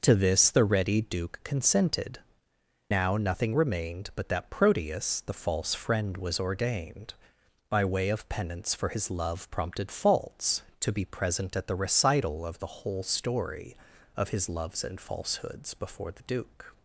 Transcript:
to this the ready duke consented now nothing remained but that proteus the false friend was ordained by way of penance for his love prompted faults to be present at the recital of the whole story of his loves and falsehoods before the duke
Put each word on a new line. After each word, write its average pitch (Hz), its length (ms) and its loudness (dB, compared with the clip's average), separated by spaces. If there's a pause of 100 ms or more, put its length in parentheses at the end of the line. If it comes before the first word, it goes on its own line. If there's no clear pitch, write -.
to 127 140 8
this 95 340 6
the 127 140 6
ready 98 400 4
duke 85 400 -6
consented 143 760 0 (680)
now 95 260 2
nothing 107 380 0
remained 90 640 0
but - 120 -6
that 87 220 -2
proteus 98 760 2
the - 60 -6
false - 420 -2
friend 107 420 -2
was 90 240 -2
ordained 98 760 -4 (540)
by 104 160 4
way 95 240 2
of 110 200 -2
penance 87 460 -4
for 92 140 -2
his - 220 -4
love 85 380 -2
prompted 87 400 -4
faults - 760 2 (180)
to - 100 2
be 101 140 -2
present 92 500 -2
at 95 140 -2
the 95 80 0
recital 95 680 2
of 82 140 -6
the - 240 -10
whole 95 220 -4
story - 720 -4 (400)
of - 140 -2
his 98 180 -2
loves 82 340 -4
and 92 160 -6
falsehoods - 760 -8
before 90 360 -8
the - 140 -18
duke - 480 -6 (120)